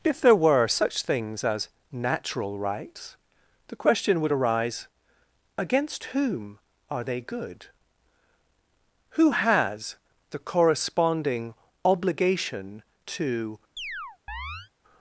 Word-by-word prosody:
If 310 -5 +1
there 240 -3 +9
were 150 - +5
such - - +1
things 110 -2 -3
as 110 -1 -1 0.2
natural 120 -5 -3
rights, 100 - -7 0.5
the - - -10
question 200 -6 +3
would 155 -1 +1
arise, 115 -3 0 0.7
Against 275 +4 -1
whom 160 - -2 0.3
are 120 - -3
they 125 -1 -4
good? 235 - -9 1.5
Who 320 -2 +5
has 110 - +2 0.3
the - - -7
corresponding 160 -7 +1 0.3
obligation 180 - 0 0.2
to 115 - -4
135 Hz, 90 wpm, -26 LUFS, 110-190 Hz, 1.5 s, there